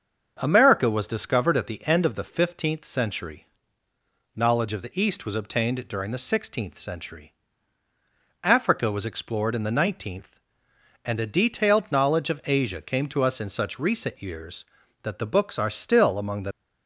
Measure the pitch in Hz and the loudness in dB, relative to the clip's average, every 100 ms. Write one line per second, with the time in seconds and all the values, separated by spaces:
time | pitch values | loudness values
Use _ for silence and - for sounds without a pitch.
0 | _ _ _ - 135 190 269 214 120 107 | _ _ _ -4 4 8 8 6 4 2
1 | 101 110 - 127 135 143 104 107 - 170 | -2 -4 2 2 4 0 -2 -6 2 2
2 | 165 107 - - 175 - 156 156 - - | 2 -2 -6 -2 -2 0 -4 -4 -4 -2
3 | 110 - 82 73 _ _ _ _ _ _ | -2 -4 -10 -14 _ _ _ _ _ _
4 | _ _ _ - 117 120 110 110 113 - | _ _ _ 0 2 2 0 -4 -6 -2
5 | 208 - 110 104 104 120 117 127 - 101 | -2 -2 -4 -6 -2 -2 0 -2 -6 -6
6 | 101 127 - 214 - - 92 - - 87 | -6 -6 -2 -2 -2 -6 -8 -8 -10 -8
7 | - 80 76 _ _ _ _ _ _ _ | -10 -14 -20 _ _ _ _ _ _ _
8 | _ _ _ _ 175 247 - - 113 101 | _ _ _ _ 2 4 4 2 2 0
9 | 104 - - 110 110 113 107 123 185 - | -4 -6 -4 -2 0 0 0 0 0 -2
10 | 104 90 - _ _ _ _ _ _ _ | -10 -10 -14 _ _ _ _ _ _ _
11 | - 110 110 147 226 - 208 208 - 139 | -6 -4 -2 0 0 2 4 2 2 2
12 | 139 160 151 147 - 139 120 87 - 131 | 4 2 0 -6 0 0 0 -4 -4 -2
13 | 143 143 131 - 101 - 104 - 170 226 | -2 0 0 0 -4 -4 -4 -2 -2 -2
14 | - - 95 80 82 - - _ _ _ | -4 -6 -10 -10 -12 -14 -16 _ _ _
15 | 110 98 107 190 202 - 107 - - 233 | -10 -6 0 0 0 -2 -2 -2 2 4
16 | 165 98 101 101 98 - _ _ | 4 2 -4 -4 -6 -10 _ _